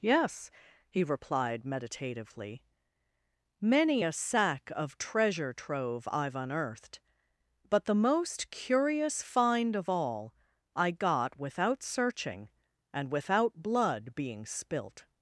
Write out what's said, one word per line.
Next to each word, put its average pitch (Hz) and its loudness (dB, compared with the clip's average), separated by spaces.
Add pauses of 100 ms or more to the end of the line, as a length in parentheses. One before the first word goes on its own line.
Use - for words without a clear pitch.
'Yes,' 254 2 (400)
he 185 2
replied 131 0
meditatively, 120 -8 (960)
'many 269 4
a 165 0
sack 190 0
of 147 -6
treasure 170 0
trove 123 -4
I've 139 -2
unearthed. 131 -6 (680)
But 208 4
the 208 4
most 302 2
curious 294 0
find 233 2
of 190 -2
all, 120 -2 (420)
I 175 2
got 151 0
without 180 0
searching 110 -4 (460)
and 139 -4
without 196 2
blood 160 -2
being 113 -6
spilt. - -8 (140)